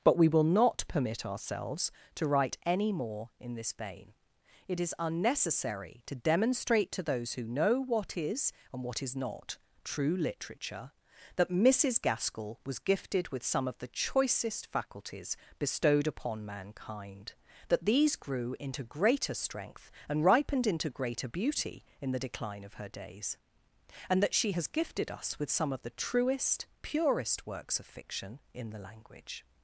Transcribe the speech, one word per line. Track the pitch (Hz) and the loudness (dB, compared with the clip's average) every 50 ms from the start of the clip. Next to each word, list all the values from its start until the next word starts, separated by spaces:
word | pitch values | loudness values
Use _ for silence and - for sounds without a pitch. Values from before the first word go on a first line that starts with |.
| _ | _
But | 165 - | 6 8
we | 170 170 | 8 6
will | 160 151 160 151 | 8 8 6 6
not | 160 175 208 240 240 - - - | 6 6 6 6 4 4 0 -8
permit | - - 165 127 113 110 - - | -2 0 0 0 0 -2 -4 -4
ourselves | 107 98 104 - - 101 101 104 104 139 175 - - - - - - _ | -6 -6 -6 -6 -6 -6 -4 -4 -6 -4 -4 -4 -4 -6 -12 -20 -16 _
to | - 160 | -4 0
write | 143 143 139 135 127 - _ - | 2 2 2 2 0 -4 _ 0
any | 170 180 190 208 220 | 0 2 2 2 0
more | 202 160 123 110 110 107 113 113 _ _ | 0 0 -2 -4 -4 -6 -8 -10 _ _
in | - 120 120 | -8 -8 -6
this | 117 113 - | -4 -6 -6
vein. | - - 110 101 90 95 - 95 - _ _ _ _ _ _ _ - - _ | -6 -6 -8 -8 -8 -12 -16 -20 -20 _ _ _ _ _ _ _ -20 -18 _
It | - 185 170 | -4 -2 0
is | 175 165 - | 0 -2 -2
unnecessary | - 165 160 165 170 185 233 294 - - 165 - - - 123 107 98 95 85 - - _ | -2 -2 -2 0 2 2 2 2 2 0 0 0 -2 -2 -4 -4 -4 -8 -12 -14 -16 _
to | - 143 | -10 -10
demonstrate | 123 _ 156 160 185 214 247 254 - - - 240 214 208 - - | 0 _ 2 4 4 4 2 2 0 0 2 2 2 2 0 -2
to | - 170 | -4 0
those | - 139 120 120 117 - | 0 0 0 0 -4 -4
who | 131 117 | -4 -4
know | 110 120 139 160 202 240 269 | -2 0 2 4 4 4 2
what | 269 247 240 220 196 - - | 2 0 0 -2 -2 -2 -4
is | 180 156 151 220 277 - - - - - - - | -2 -2 -2 -2 0 -2 -4 -4 -6 -16 -10 -8
and | 127 127 | -6 -4
what | 123 117 - 139 | -4 -4 -4 -4
is | 127 127 | -4 -2
not | 135 131 113 110 - - - - _ _ _ _ _ _ | -2 -4 -4 -4 -8 -10 -12 -12 _ _ _ _ _ _
true | - - - 139 143 180 | -6 -2 0 2 2 2
literature | 185 160 127 - _ - - - - - - 98 98 113 143 _ _ _ _ - - - - - | 2 0 0 -2 _ -10 -12 -10 -10 -8 -8 -8 -8 -10 -12 _ _ _ _ -20 -20 -20 -6 2
that | - 175 - | 2 2 4
Missus | 180 175 214 254 262 - - 269 233 - | 4 6 8 8 8 8 4 4 2 2
Gaskell | - 135 113 - - - - - 107 104 113 _ _ | 0 0 0 0 -2 -4 -4 -6 -8 -8 -8 _ _
was | 135 127 - | -8 -8 -2
gifted | _ - 196 - - - - 185 175 - | _ 2 2 2 0 -2 0 0 0 0
with | - 123 - | -6 -4 -2
some | - - 151 131 | 0 0 0 0
of | - - _ | 0 -4 _
the | - | -12
choicest | - - - - - - 262 269 254 - - - 226 - - - - | -8 -4 -4 -4 2 2 2 4 4 2 0 0 -2 -4 -6 -10 -4
faculties | - - - _ - 101 - - - 98 87 - - - - - - _ | -4 -4 -4 _ -12 -10 -10 -8 -10 -8 -8 -8 -8 -8 -10 -20 -4 _
bestowed | 143 135 - - - 151 147 147 147 | -2 -2 0 4 4 6 6 6 4
upon | 156 147 - - 123 110 110 107 | 0 -4 -2 -6 -6 -4 -4 -6
mankind; | 104 101 101 92 101 104 - - - 110 104 101 101 98 98 117 - - _ _ - - - - | -8 -8 -8 -10 -12 -14 -12 -10 -10 -8 -8 -8 -10 -12 -12 -14 -14 -14 _ _ -20 -20 -20 -6
that | - 170 - 170 | -6 -6 -2 2
these | 196 233 277 302 294 - | 2 4 4 4 2 0
grew | - - 143 135 123 120 123 131 - | -2 -4 -4 -2 -2 -2 -4 -6 -6
into | 143 135 131 - 123 | -6 -6 -6 -6 -8
greater | 117 - 147 180 226 277 269 - - - | -8 -4 2 2 2 4 2 -2 -4 -4
strength | - - - - 104 98 101 - - - - - - - - | -6 -6 -8 -8 -8 -10 -10 -14 -18 -20 -20 -20 -18 -6 -2
and | 151 151 151 | 0 4 6
ripened | 175 220 269 294 - - 262 240 | 6 6 6 4 2 0 2 2
into | 233 170 160 - 147 | 2 0 0 -2 -4
greater | - - 131 120 120 - - | -2 -2 -4 -4 -2 -4 -6
beauty | 120 - 170 214 285 - - - 98 - 107 - - - _ | -4 -4 -2 -2 -2 -2 -2 -4 -4 -8 -10 -18 -20 -12 _
in | 147 135 | -2 -2
the | 127 127 | -2 -2
decline | 131 123 - - 123 107 101 101 98 | -2 -4 -6 -6 -6 -6 -6 -10 -12
of | 101 - | -14 -12
her | - 107 98 | -10 -12 -10
days; | - 104 95 90 90 104 104 - - _ _ _ _ _ _ _ _ _ _ - - - - - | -10 -10 -12 -12 -10 -8 -8 -8 -8 _ _ _ _ _ _ _ _ _ _ -20 -18 -18 0 2
and | 185 190 196 | 4 4 6
that | - - | 4 4
she | - - 208 | 2 2 2
has | 165 175 160 | 0 -2 -4
gifted | - - 302 330 - - - 165 - | -2 -2 -2 -2 -2 -2 -4 -2 -2
us | 101 101 - - - | -4 -6 -6 -6 -4
with | - 151 - | -4 -2 -2
some | - - 170 143 135 | 0 0 0 0 0
of | 127 | -4
the | - 123 | -6 -10
truest, | - - - - - 247 247 254 269 262 - - - - - _ _ _ | -6 -6 -4 2 2 4 4 4 2 0 0 -2 -2 -2 -4 _ _ _
purest | - - - 302 339 294 233 156 117 - - - - | -8 -2 0 2 4 4 4 2 0 -2 -2 -4 -4
works | - 101 85 - - - - | -6 -6 -6 -4 -4 -4 -4
of | - | -4
fiction | - - - - - - - - 98 110 - _ _ - | -8 -14 -14 -10 -8 -8 -6 -6 -8 -10 -12 _ _ -8
in | - 113 110 | -8 -6 -6
the | 107 104 | -6 -8
language. | 95 98 110 110 113 - - - - - - - - _ _ _ | -10 -10 -12 -16 -18 -18 -20 -16 -12 -12 -12 -12 -12 _ _ _